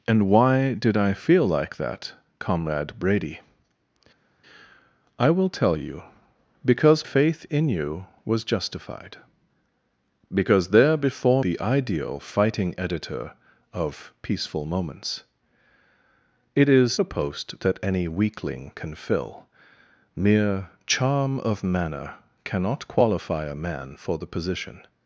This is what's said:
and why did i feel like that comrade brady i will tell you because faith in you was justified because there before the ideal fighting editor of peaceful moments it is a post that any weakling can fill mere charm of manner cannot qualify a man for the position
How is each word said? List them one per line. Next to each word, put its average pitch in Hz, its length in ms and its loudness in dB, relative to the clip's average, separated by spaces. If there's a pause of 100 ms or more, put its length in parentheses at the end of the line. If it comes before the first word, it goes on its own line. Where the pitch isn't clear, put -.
and 107 220 4
why 131 440 4
did 107 240 2
i 101 160 2
feel 165 320 2
like 73 300 0
that - 380 -8 (260)
comrade 78 580 -2
brady 90 420 -2 (1800)
i 127 120 4
will 185 200 2
tell 90 260 2
you 69 280 -10 (600)
because 151 440 4
faith 151 480 0
in 151 180 0
you 82 380 -2 (180)
was 113 220 -2
justified - 720 -6 (1160)
because 95 360 4
there 135 260 6
before 131 480 2
the 87 180 -2
ideal 92 600 -2
fighting 104 580 0
editor 80 560 -6 (400)
of 78 480 -6
peaceful 82 440 -6
moments 85 580 -6 (1300)
it 143 140 6
is 131 320 4
a 196 60 2
post - 560 -6
that 95 220 0
any 92 260 0
weakling 78 680 -4
can 78 200 -10
fill 73 520 -6 (680)
mere 101 560 2 (160)
charm 135 540 0
of 107 240 -4
manner 80 500 -4 (300)
cannot 101 440 -4
qualify 90 580 0
a 73 100 -8
man 73 420 -8
for 85 200 -6
the 82 80 -10
position 82 600 -8 (200)